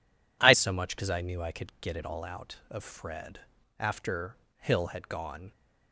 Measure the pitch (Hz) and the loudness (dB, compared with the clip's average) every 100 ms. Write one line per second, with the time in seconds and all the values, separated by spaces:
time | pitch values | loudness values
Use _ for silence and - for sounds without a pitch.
0 | _ _ _ _ 127 131 - 92 90 - | _ _ _ _ 10 10 6 0 -2 -4
1 | 98 87 90 90 82 - 92 - 92 82 | -2 -2 -2 -4 -6 -6 -10 -8 -6 -6
2 | 80 82 87 90 - - - 107 - - | -6 -6 -8 -10 -12 -18 -10 -10 -10 -12
3 | 85 80 - - - _ _ - 107 - | -8 -8 -10 -16 -20 _ _ -4 -4 -2
4 | - 87 90 - _ _ - 113 85 90 | -4 -4 -6 -12 _ _ 2 2 2 -6
5 | - 80 80 76 95 _ _ _ _ | -8 -8 -8 -10 -16 _ _ _ _